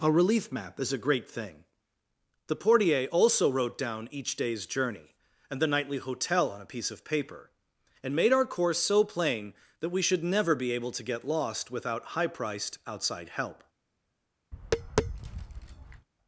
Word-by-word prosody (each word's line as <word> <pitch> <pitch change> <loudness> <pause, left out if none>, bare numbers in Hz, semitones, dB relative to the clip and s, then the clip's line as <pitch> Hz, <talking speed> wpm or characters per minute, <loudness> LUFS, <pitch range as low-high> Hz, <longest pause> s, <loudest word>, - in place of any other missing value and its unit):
A 155 - +6
relief 185 +6 +4
map 130 - -8
is 135 0 -1
a 135 - 0
great 130 -2 0
thing. 95 -9 -9 0.8
The 155 - 0
portier 185 - +5
also 230 0 +6
wrote 130 -2 -1
down 115 -3 -4
each 140 -3 -4
day's 115 -4 -2
journey 120 - -3 0.4
and 135 - -6
the 160 - +5
nightly 145 -1 0
hotel 135 +8 +1
on 100 - -11
a 100 - -15
piece 120 +2 -4
of - - -13
paper, 150 -2 -4 0.5
and 135 +1 -4
made 220 - +6
our 260 0 +5
course 175 -7 +1
so 205 +5 +5
plain 150 - -2 0.3
that 165 - -3
we 185 +2 0
should 185 -1 +3
never 180 -2 +3
be 125 -3 -2
able 120 0 -3
to - - -5
get 120 -2 -5
lost 155 0 -2
without - - -4
high - - -1
priced - - -5
outside - - -3
help. - - -6
145 Hz, 160 wpm, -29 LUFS, 125-175 Hz, 0.8 s, A